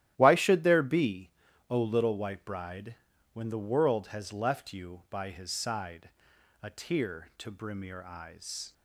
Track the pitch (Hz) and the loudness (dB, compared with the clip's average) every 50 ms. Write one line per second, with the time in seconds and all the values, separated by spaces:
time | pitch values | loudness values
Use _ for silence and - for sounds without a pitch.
0 | _ _ _ - 127 139 170 170 - - 190 170 160 175 170 160 143 127 143 175 | _ _ _ 8 10 10 10 8 6 4 4 6 6 6 6 6 4 2 2 2
1 | 156 113 95 92 92 - _ _ _ _ _ _ _ _ 127 123 117 110 110 117 | 2 2 -2 -6 -12 -18 _ _ _ _ _ _ _ _ 0 0 0 2 2 2
2 | 113 113 107 98 104 98 98 95 _ - 101 90 87 87 90 98 104 113 113 _ | 2 2 0 -2 -4 -6 -6 -10 _ -8 -8 -8 -8 -8 -10 -12 -12 -14 -16 _
3 | _ _ _ _ _ _ _ 113 113 113 110 110 101 104 120 143 160 143 117 107 | _ _ _ _ _ _ _ -8 -6 -4 -4 -4 -4 0 2 4 4 4 2 0
4 | 95 - - 107 101 - 104 104 110 127 139 - - - - 95 90 87 90 87 | -2 -6 -10 -10 -10 -10 -6 -2 0 0 -2 -2 -8 -12 -12 -10 -10 -12 -14 -16
5 | - _ - 98 95 98 92 92 92 87 - - - 120 113 107 95 87 85 82 | -14 _ -8 -8 -8 -8 -10 -12 -10 -8 -6 -6 -4 -4 -4 -4 -6 -10 -12 -16
6 | - - _ _ _ _ _ _ _ _ _ _ - 104 - - - - 175 160 | -20 -20 _ _ _ _ _ _ _ _ _ _ -16 -16 -14 -14 -8 -4 -2 -2
7 | 123 95 85 80 - - _ - - 117 101 92 110 107 104 98 95 92 92 92 | -2 -4 -6 -12 -14 -18 _ -16 -14 -14 -12 -10 -10 -8 -8 -8 -10 -10 -12 -12
8 | 92 90 87 85 82 82 85 82 - - - - - - _ _ | -12 -14 -14 -14 -14 -16 -16 -16 -14 -10 -10 -10 -10 -12 _ _